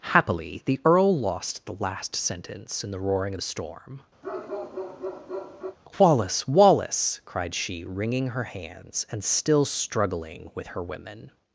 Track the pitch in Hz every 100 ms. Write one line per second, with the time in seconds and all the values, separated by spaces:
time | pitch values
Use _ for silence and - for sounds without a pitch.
0 | - 175 - 85 82 - - 135 156 180
1 | 196 165 101 87 - - - 95 98 92
2 | - - - 90 - 101 - - 107 95
3 | 95 98 98 95 - - 80 87 - 135
4 | _ _ - - - 208 185 185 185 -
5 | 185 - - 185 - - 381 - - -
6 | 190 135 92 - - 147 202 139 90 -
7 | - - - 92 87 - - 87 90 92
8 | 113 127 131 120 - 98 80 92 - -
9 | - 110 - - - 151 139 - - 113
10 | 101 87 80 78 - - - 95 87 87
11 | 98 87 - _ _